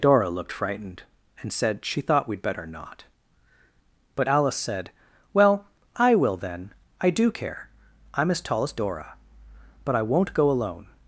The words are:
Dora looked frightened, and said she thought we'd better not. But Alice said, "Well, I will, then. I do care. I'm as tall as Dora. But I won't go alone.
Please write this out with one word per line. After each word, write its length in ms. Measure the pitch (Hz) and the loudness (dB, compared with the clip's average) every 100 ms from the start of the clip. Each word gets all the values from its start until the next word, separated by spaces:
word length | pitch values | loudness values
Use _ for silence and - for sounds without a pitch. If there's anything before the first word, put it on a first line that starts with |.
Dora 280 | 139 135 92 | 6 4 4
looked 220 | 87 85 | -6 -8
frightened, 520 | - 98 101 101 90 - _ _ - | -6 -6 -6 -10 -14 -20 _ _ -14
and 120 | 110 | -6
said 320 | - 113 101 | -2 -2 -2
she 160 | - - | -4 -6
thought 260 | - 147 127 | 0 0 0
we'd 140 | 101 | -4
better 240 | 104 87 | -4 -6
not. 400 | 82 80 - - - _ _ _ _ _ _ _ _ _ _ | -10 -14 -16 -18 -20 _ _ _ _ _ _ _ _ _ _
But 140 | - 131 | -4 2
Alice 300 | 147 139 - | 2 2 -2
said, 340 | - 98 85 _ _ _ _ | -4 -6 -8 _ _ _ _
"Well, 340 | 196 202 202 - _ _ - | 4 6 4 -4 _ _ 0
I 180 | 247 | 4
will, 220 | 220 123 92 | 6 4 0
then. 360 | 92 87 95 - _ _ | -6 -8 -12 -18 _ _
I 100 | 185 | 0
do 200 | 175 233 | 2 0
care. 380 | - 82 - - _ _ _ - | 0 -10 -10 -16 _ _ _ -8
I'm 160 | - 160 | -2 0
as 100 | 175 | -2
tall 220 | - 113 | -2 -2
as 100 | 131 | -2
Dora. 420 | - 101 82 - - _ - - - - - | -2 -4 -4 -10 -20 _ -20 -20 -20 -20 -10
But 100 | - | -2
I 80 | 120 | -2
won't 300 | 110 147 190 | 2 0 2
go 180 | - 143 | 2 4
alone. 380 | 131 104 85 - _ | 2 -2 -6 -16 _